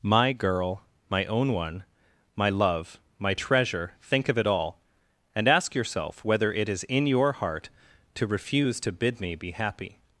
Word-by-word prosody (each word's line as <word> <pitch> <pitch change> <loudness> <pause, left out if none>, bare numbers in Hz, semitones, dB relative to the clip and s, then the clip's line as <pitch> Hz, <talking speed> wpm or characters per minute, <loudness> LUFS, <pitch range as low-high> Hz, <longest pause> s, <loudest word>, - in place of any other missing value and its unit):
My 115 +5 +5
girl, 95 -4 -1 0.3
my 95 0 +2
own 120 +4 +1
one, 85 -1 -5 0.5
my 100 0 +3
love, 90 -5 0 0.2
my 100 -1 0
treasure, 95 -8 +1
think 135 0 0
of - - +2
it 110 -2 +2
all, 105 - 0 0.5
and - - +1
ask - - +5
yourself - - -4
whether 110 -1 +3
it 105 0 -1
is 95 -3 -3
in 135 +6 +2
your 140 +1 +4
heart 80 - -5 0.5
to - - -1
refuse 120 +5 0
to - - -3
bid 115 +6 -2
me 90 -3 -4
be 90 +3 -9
happy. 90 - -6
105 Hz, 170 wpm, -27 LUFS, 90-125 Hz, 0.5 s, My